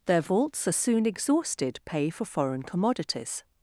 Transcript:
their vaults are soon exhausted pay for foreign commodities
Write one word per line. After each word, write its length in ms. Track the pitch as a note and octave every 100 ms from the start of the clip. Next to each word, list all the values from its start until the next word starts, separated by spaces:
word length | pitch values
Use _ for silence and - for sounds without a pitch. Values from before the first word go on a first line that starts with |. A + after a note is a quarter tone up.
| -
their 140 | E3+
vaults 460 | D3+ F#3+ D4 - -
are 40 |
soon 380 | - - A3+ A3
exhausted 720 | F#3+ - D4+ - - C3 -
pay 240 | - D#3+ D3
for 160 | -
foreign 380 | G#3+ - C3+ C3
commodities 800 | C3 F3 G#3+ B3+ D#3 - - - _ _